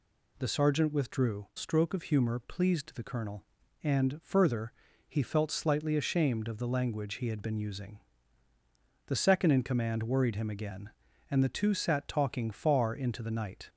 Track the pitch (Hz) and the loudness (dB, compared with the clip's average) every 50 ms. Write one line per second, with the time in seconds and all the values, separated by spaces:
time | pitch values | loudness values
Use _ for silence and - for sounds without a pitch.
0 | _ _ _ _ _ _ _ - 131 120 - - 147 147 139 156 160 151 147 147 | _ _ _ _ _ _ _ -6 -4 -4 0 2 2 2 4 4 0 2 0 -2
1 | 131 - - - 127 120 104 101 101 _ _ - - - - 160 165 165 - 175 | -4 -2 0 0 0 0 0 -4 -10 _ _ -14 -8 0 2 2 2 2 -2 -8
2 | - - 151 139 123 117 117 120 - - - - 180 185 180 156 - - - - | -2 0 2 2 2 2 -2 -4 -6 -10 -2 0 2 2 2 0 -4 -8 -12 -12
3 | 110 - - 120 110 104 104 104 - _ _ _ _ _ _ _ - 151 143 135 | -10 -6 -6 -6 -6 -6 -8 -10 -14 _ _ _ _ _ _ _ -2 0 2 2
4 | 131 131 139 160 _ - - 196 190 147 117 107 110 110 _ _ _ _ _ _ | 2 0 -2 -6 _ 0 4 4 4 4 4 0 -4 -8 _ _ _ _ _ _
5 | _ _ - 151 127 - - 156 156 151 - - - 160 147 151 156 156 151 151 | _ _ -2 -2 -2 2 2 0 0 0 -4 -2 2 2 2 2 0 0 0 0
6 | 135 - - 175 160 139 120 110 110 113 110 107 123 120 127 127 127 123 107 107 | 0 0 0 2 2 2 2 0 -2 -4 -4 -4 -2 -2 0 0 0 0 -2 -4
7 | 104 104 - - 123 117 110 104 101 113 110 107 107 104 98 101 101 101 104 104 | -6 -6 -6 -4 -4 -4 -4 -4 -4 -4 -2 -2 -2 -4 -6 -8 -10 -12 -14 -16
8 | _ _ _ _ _ _ _ _ _ _ _ _ _ _ _ _ _ _ _ _ | _ _ _ _ _ _ _ _ _ _ _ _ _ _ _ _ _ _ _ _
9 | _ - 135 - - 190 190 - - 165 139 131 117 - 127 120 117 113 113 113 | _ -4 -4 2 4 4 4 6 6 4 4 4 2 2 -2 0 0 0 -2 -2
10 | 110 113 131 135 131 120 104 107 113 110 104 101 110 101 98 95 101 104 _ _ | -2 0 2 2 2 2 0 -2 -4 -4 -4 -6 -6 -8 -8 -10 -12 -14 _ _
11 | _ _ _ _ _ _ 143 135 135 131 - - - 214 202 - - - 156 143 | _ _ _ _ _ _ 2 2 2 2 0 0 0 0 0 0 0 0 0 -2
12 | - - - 151 143 127 - 123 117 113 - - - 156 147 135 117 110 117 - | -2 -4 0 0 0 0 0 -2 -4 -4 -6 0 2 2 4 4 2 0 -2 -2
13 | 135 123 110 - 113 113 113 113 107 95 - _ - - _ | -2 -4 -2 -2 -4 -4 -2 -4 -4 -6 -8 _ -18 -18 _